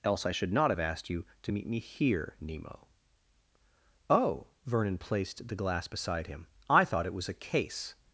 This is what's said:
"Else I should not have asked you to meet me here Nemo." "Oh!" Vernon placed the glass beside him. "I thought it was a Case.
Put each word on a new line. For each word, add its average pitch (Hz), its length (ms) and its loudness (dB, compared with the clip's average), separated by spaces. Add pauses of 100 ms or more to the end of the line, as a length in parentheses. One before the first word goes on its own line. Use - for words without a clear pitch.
"Else 101 220 2
I 98 60 2
should 90 200 0
not 135 200 4
have 87 100 2
asked 80 300 -2
you 85 160 -2 (160)
to 110 100 -4
meet 104 180 -2
me 113 120 -2
here 110 600 0
Nemo." - 480 -10 (1200)
"Oh!" 135 380 4 (180)
Vernon 107 320 0
placed 104 500 -4
the 110 80 -6
glass 92 320 -2
beside - 420 -4
him. 76 200 -12 (220)
"I 170 160 8
thought 85 220 0
it 92 60 -4
was 95 160 -6
a 98 40 -6
Case. - 640 -4 (180)